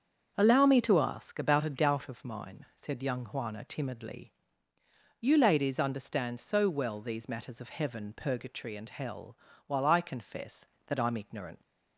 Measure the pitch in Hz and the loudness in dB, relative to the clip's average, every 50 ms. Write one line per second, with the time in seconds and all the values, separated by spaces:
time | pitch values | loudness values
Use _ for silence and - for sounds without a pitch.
0 | _ _ _ _ _ _ _ - 202 220 240 269 277 277 269 254 - - 196 160 | _ _ _ _ _ _ _ 4 6 6 8 8 8 8 6 6 6 6 4 6
1 | 131 - 123 113 - - - - 127 135 147 147 151 156 139 - 151 143 143 135 | 4 2 -2 -6 -12 -10 -8 -4 2 2 2 2 2 -2 0 2 2 2 2 0
2 | - - 127 - - 123 113 107 104 95 98 - - _ _ - - - 139 120 | -4 -10 -12 -10 -10 -8 -8 -8 -10 -10 -14 -16 -20 _ _ -12 -6 -6 -6 -2
3 | 131 135 127 127 120 104 - 139 120 110 107 104 - _ - - 143 131 127 113 | -2 -4 -2 -4 -6 -6 -4 -4 -4 -4 -6 -8 -10 _ -4 -4 -4 -4 -4 -8
4 | 110 110 - - - - _ _ _ _ _ _ _ _ _ _ _ _ _ _ | -10 -10 -10 -12 -14 -18 _ _ _ _ _ _ _ _ _ _ _ _ _ _
5 | _ _ _ _ 226 247 302 302 262 208 165 143 139 135 131 - 143 135 131 135 | _ _ _ _ 2 4 6 8 8 6 6 4 2 0 0 0 0 0 -2 -6
6 | - - - 143 123 120 120 117 - - - 208 208 196 156 139 131 117 107 107 | -8 -2 -2 -2 -2 -2 -6 -8 -6 0 2 2 2 2 2 0 -2 -2 -4 -6
7 | 107 120 113 110 110 - 120 117 - - 117 - 120 - - - 156 127 - 113 | -6 -6 -6 -6 -4 -6 -6 -6 -6 -10 -12 -12 -12 -14 -6 -4 -4 -4 -4 -6
8 | 104 104 104 - - 147 127 120 - 127 - - - 120 107 104 107 113 - - | -8 -8 -10 -6 -2 -2 -2 -2 -4 -10 -12 -10 -10 -8 -8 -8 -10 -12 -8 -8
9 | 139 120 98 95 92 95 - _ _ _ - _ _ _ 143 135 135 147 165 175 | -6 -6 -6 -8 -12 -14 -18 _ _ _ -20 _ _ _ -2 0 4 4 4 2
10 | 175 - 151 120 - - - - - - - - - _ _ _ _ _ 143 127 | 2 -4 -10 -10 -10 -10 -10 -10 -10 -10 -12 -18 -20 _ _ _ _ _ -2 0
11 | 120 120 117 110 101 _ - 107 92 82 - _ _ _ _ _ _ _ _ | 0 0 -2 -4 -6 _ -10 -10 -10 -10 -12 _ _ _ _ _ _ _ _